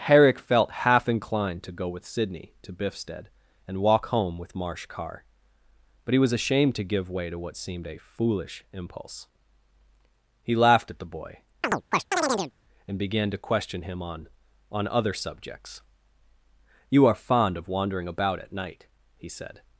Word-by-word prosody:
Herrick 145 -3 +9
felt 120 - +3
half 125 0 +4
inclined 105 -5 -2
to - - -12
go 90 +1 -6
with 90 +1 -9
Sidney 95 -9 -5
to - - -13
Biffstead 95 0 -7 0.4
and 95 +1 -6
walk 110 +1 +5
home 95 -8 -1
with 85 +3 -14
Marsh 90 -3 -7
Carr. - - -11 0.8
But 125 - +1
he - - +6
was 130 -2 +4
ashamed 135 +3 +3
to 105 - -3
give 95 -1 -2
way 90 -2 -5
to 85 - -9
what 85 0 -9
seemed 90 -2 -9
a 80 -1 -11
foolish 110 -2 -4
impulse. 95 0 -12 1.1
He 120 - -1
laughed 120 0 +6
at - - -13
the - - -13
boy, - - -13 1.5
and 100 -1 -6
began 105 +1 -1
to 100 - -5
question 100 -4 -3
him 90 -1 -9
on 85 -2 -10 0.4
on 105 -1 -2
other 110 -1 0
subjects. - - -10 1.1
"You 140 0 +8
are - - +6
fond 115 -8 +2
of 85 +3 -10
wandering 95 -1 -3
about 95 0 -1
at - - -17
night?" 95 -3 -9 0.3
he - - -15
said. - - -13
100 Hz, 160 wpm, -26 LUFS, 90-115 Hz, 1.5 s, Herrick